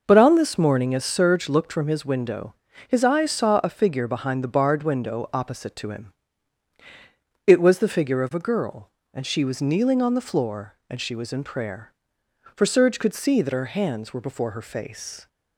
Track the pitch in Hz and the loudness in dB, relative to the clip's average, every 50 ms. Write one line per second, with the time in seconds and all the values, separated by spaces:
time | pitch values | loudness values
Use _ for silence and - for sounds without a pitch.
0 | _ - 202 214 233 294 339 330 311 - - - 165 147 135 127 127 127 131 131 | _ 8 8 8 10 8 6 4 2 0 0 2 2 2 2 2 0 0 -2 -2
1 | - - - - 180 175 180 175 - - 139 156 165 - - 165 147 151 156 147 | -4 -4 0 2 4 4 2 2 0 0 0 0 0 0 -6 -4 -2 -2 -4 -4
2 | - 135 135 127 120 117 104 101 - 113 _ _ _ _ _ - - _ - 233 | -2 -4 -4 -4 -4 -6 -8 -8 -10 -14 _ _ _ _ _ -20 -4 _ 0 2
3 | 247 247 277 302 311 302 - - 240 214 208 202 - 165 - - 214 196 139 127 | 4 2 2 2 0 -2 -2 0 2 2 2 2 2 -2 0 0 0 0 0 -2
4 | 120 113 123 117 - 135 131 131 131 123 - 139 139 139 151 151 147 - 117 127 | -2 -2 -4 -4 -4 -4 -2 -2 -4 0 0 2 2 2 0 0 0 -2 -2 -2
5 | 117 110 107 117 120 - - 131 123 - 131 - - 113 _ - - 104 104 110 | -4 -4 -6 -6 -6 -6 -6 -6 -6 -6 -10 -10 -12 -12 _ -10 -10 -10 -10 -12
6 | 113 101 _ _ _ _ _ _ _ _ _ _ _ _ _ _ - - - - | -14 -18 _ _ _ _ _ _ _ _ _ _ _ _ _ _ -20 -20 -20 -20
7 | - _ _ _ _ _ _ _ _ - 180 175 175 180 185 - 220 202 - 180 | -20 _ _ _ _ _ _ _ _ 6 6 8 8 4 4 4 0 -2 0 -2
8 | 156 131 135 127 131 127 - 175 - 233 240 208 135 104 - 92 104 _ _ _ | -2 -2 -2 -2 -2 -4 -4 -6 -4 -4 -4 -2 -4 -6 -8 -14 -20 _ _ _
9 | _ _ _ 135 131 - - 156 143 131 131 - 143 139 156 190 240 262 262 254 | _ _ _ -12 -8 -4 -2 -2 -2 -2 -2 -2 -2 0 0 0 2 2 2 2
10 | 247 240 247 254 247 - - 156 123 110 104 104 101 104 _ _ _ _ - 120 | 0 0 0 -2 -4 -2 -2 -2 -2 -2 -6 -10 -12 -14 _ _ _ _ -10 -10
11 | - - 123 113 120 - 135 131 139 - - 135 113 104 95 110 113 _ _ _ | -8 -8 -6 -8 -6 -6 -6 -8 -8 -8 -8 -8 -6 -6 -8 -12 -16 _ _ _
12 | _ _ _ _ _ _ _ _ _ - _ - 202 196 - 254 254 254 - - | _ _ _ _ _ _ _ _ _ -20 _ 0 0 2 4 4 4 4 2 0
13 | - 208 - - - 277 285 240 147 135 127 131 131 123 - 196 208 165 123 110 | -2 -2 -2 0 -2 0 2 2 0 0 -2 -4 -6 -4 -4 -4 -2 -2 -4 -6
14 | 110 - - 127 - 135 - - 120 113 101 117 - - - 117 - - 107 - | -8 -10 -10 -8 -8 -8 -6 -4 -6 -4 -6 -10 -14 -10 -10 -10 -10 -10 -14 -14
15 | - - - - - _ _ _ _ _ _ | -14 -14 -14 -16 -20 _ _ _ _ _ _